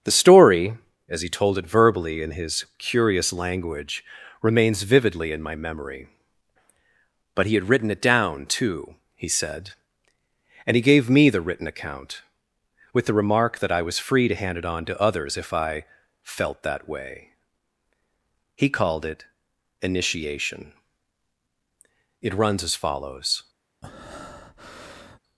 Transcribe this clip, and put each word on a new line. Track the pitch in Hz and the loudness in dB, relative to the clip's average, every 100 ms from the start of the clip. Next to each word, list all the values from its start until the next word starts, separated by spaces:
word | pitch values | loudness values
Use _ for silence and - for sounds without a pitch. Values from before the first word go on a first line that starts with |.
The | - | 0
story, | - 180 190 139 87 95 113 _ _ _ | 4 10 10 10 6 -2 -8 _ _ _
as | 85 | -10
he | 87 | -8
told | - 101 95 | -2 0 0
it | 85 | 0
verbally | 110 113 92 80 80 | 4 4 4 -6 -6
in | 78 | -8
his | 76 80 - - _ | -8 -8 -8 -10 _
curious | - 123 113 92 85 | -4 0 2 0 -2
language, | 90 90 92 85 73 73 - - - - - | -4 -6 -6 -6 -10 -10 -14 -14 -20 -20 -4
remains | 110 113 113 101 | 2 4 2 0
vividly | 101 135 117 87 82 | 4 4 4 -2 -6
in | 78 | -6
my | 78 78 | -8 -8
memory. | 82 80 69 67 - _ _ _ _ _ _ _ _ _ _ _ _ | -8 -8 -12 -14 -18 _ _ _ _ _ _ _ _ _ _ _ _
But | - 95 | -4 0
he | |
had | 107 92 | 0 2
written | 135 107 | 0 0
it | 98 | 0
down, | 123 120 98 71 | 2 4 2 -6
too, | 71 - 120 80 71 - _ _ | -8 -4 -2 -4 -10 -18 _ _
he | 85 | -6
said. | - 78 76 95 - _ _ _ _ _ _ _ _ | -6 -6 -10 -14 -20 _ _ _ _ _ _ _ _
And | - | 0
he | 117 | 2
gave | 120 147 117 | 6 4 6
me | 135 147 | 6 6
the | 101 | 4
written | 82 - 80 | -4 -6 -10
account, | - 87 69 69 - _ _ _ _ _ _ _ | -10 -12 -12 -14 -18 _ _ _ _ _ _ _
with | 123 - | -4 0
the | |
remark | 104 104 107 117 - | 0 2 2 2 -2
that | 95 | -2
I | 87 | -2
was | 85 - | -2 -8
free | - 135 120 | 0 2 2
to | |
hand | 98 95 87 | -2 -6 -6
it | 85 | -6
on | 82 | -8
to | 82 95 | -8 0
others | 104 90 71 - | 0 0 -6 -10
if | 80 | -6
I | 85 80 76 - _ _ _ | -4 -4 -6 -12 _ _ _
"felt | - - 82 69 | -20 -6 -6 -4
that | - 69 - | -8 -8 -10
way." | 71 67 64 - _ _ _ _ _ _ _ _ _ _ _ _ | -12 -12 -18 -20 _ _ _ _ _ _ _ _ _ _ _ _
He | - 139 | -2 -2
called | - 92 80 78 | 0 -2 -2 -8
it | 78 - _ _ _ _ _ | -12 -18 _ _ _ _ _
"Initiation." | 92 92 85 87 76 71 - - 71 _ _ _ _ _ _ _ _ _ _ _ _ _ _ _ | -4 -2 -2 -6 -8 -8 -8 -10 -20 _ _ _ _ _ _ _ _ _ _ _ _ _ _ _
It | 113 | -6
runs | 98 107 98 | 0 0 0
as | 87 - | -4 -4
follows. | 82 71 69 65 - - _ _ _ _ - - - - - - - _ - - - - - - _ | -4 -6 -10 -12 -6 -6 _ _ _ _ -20 -20 -20 -18 -18 -20 -20 _ -20 -20 -20 -20 -20 -20 _